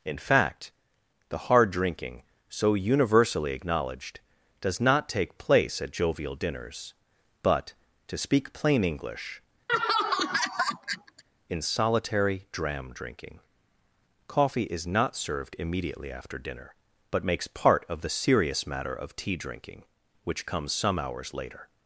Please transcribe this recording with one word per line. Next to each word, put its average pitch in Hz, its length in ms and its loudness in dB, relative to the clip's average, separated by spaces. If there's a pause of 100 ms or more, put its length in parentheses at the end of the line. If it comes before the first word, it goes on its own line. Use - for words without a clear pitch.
In 78 120 -4
fact, - 540 2 (580)
the - 80 -6
hard 120 340 6
drinking, 85 520 -4 (260)
so 107 240 2
universally 107 800 4
acknowledged, 67 680 -4 (400)
does - 220 -2
not 135 280 4
take - 280 -2
place 104 440 4
at 69 100 -6
jovial 76 440 -2
dinners, 67 580 -8 (500)
but, 78 300 2 (340)
to 87 100 -6
speak - 360 0
plain 143 300 4
English, 73 580 -4 (2000)
in 82 140 -4
solitary 104 920 0
dram 71 420 -4
drinking. - 460 -14 (880)
Coffee 135 360 2
is 85 220 -4
not 104 300 0
served - 420 -6
immediately 85 540 -4
after - 260 -12
dinner, 62 360 -12 (360)
but 90 140 0
makes 90 240 0
part - 400 4
of 80 140 -6
the 82 80 -4
serious 90 560 0
matter 67 280 -6
of - 220 -10
tea 95 200 -4
drinking, 65 480 -12 (400)
which - 220 -6
comes 73 260 -4
some 95 260 0
hours 65 360 -8
later. 65 340 -10 (180)